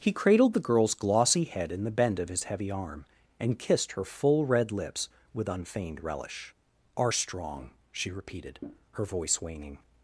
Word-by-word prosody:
He 210 - +3
cradled 220 +5 +6
the - - 0
girl's 110 -2 +4
glossy 115 - +4
head 90 - -6
in 90 +3 -5
the 115 - -3
bend 110 -4 +2
of 90 - -3
his 90 0 -2
heavy 100 -1 -6
arm, 80 -7 -8 0.3
and - - -1
kissed - - +1
her 95 - -5
full 145 +7 +2
red 120 -3 +2
lips 100 - -4 0.2
with 110 -1 -5
unfeigned 90 -3 -7
relish. - - -8 0.4
'are - - +2
strong,' 75 -8 -3 0.2
she - - -4
repeated, 95 +1 -13 0.3
her - - -5
voice 90 -5 0
waning. 75 -4 -12
100 Hz, 175 wpm, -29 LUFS, 90-115 Hz, 0.4 s, cradled